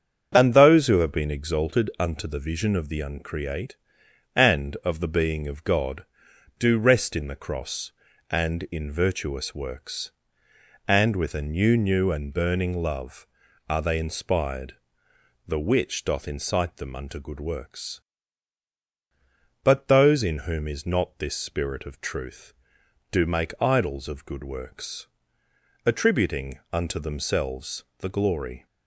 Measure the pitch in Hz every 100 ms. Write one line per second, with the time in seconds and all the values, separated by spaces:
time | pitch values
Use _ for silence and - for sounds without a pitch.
0 | _ _ _ 123 131 120 147 165 143 92
1 | 80 76 76 73 73 78 78 120 104 -
2 | 87 80 82 73 71 80 110 98 73 76
3 | 71 71 - 78 69 78 117 - _ _
4 | _ _ _ - 127 78 71 - 87 80
5 | 85 82 80 78 73 71 - 85 65 69
6 | - _ _ _ _ _ 120 117 117 123
7 | - 82 71 71 - 69 - - - _
8 | _ _ _ 85 82 82 80 82 76 73
9 | 92 - 78 67 - 76 67 64 - -
10 | - _ _ _ _ _ _ _ - 101
11 | 113 101 78 76 73 80 110 120 98 95
12 | 92 76 73 71 87 90 90 90 82 69
13 | 64 - _ _ _ _ - 78 78 80
14 | 80 - - 90 71 65 65 - _ _
15 | _ _ _ _ - 78 80 127 - -
16 | - 71 - 71 - 92 85 - 67 65
17 | 69 73 71 71 76 76 62 - - -
18 | _ _ _ _ _ _ _ _ _ _
19 | _ _ _ _ _ _ 127 135 - 135
20 | 143 151 101 76 85 80 76 73 85 87
21 | 87 _ 76 - - - 69 65 - 67
22 | - 71 64 - - _ _ _ _ _
23 | _ 95 82 85 82 - 123 131 87 69
24 | 69 71 - 69 67 65 64 - - -
25 | - _ _ _ _ _ _ _ - 113
26 | 220 165 87 73 67 65 _ 85 85 87
27 | 78 73 - 95 67 65 - - _ _
28 | 95 101 101 80 64 64 _ _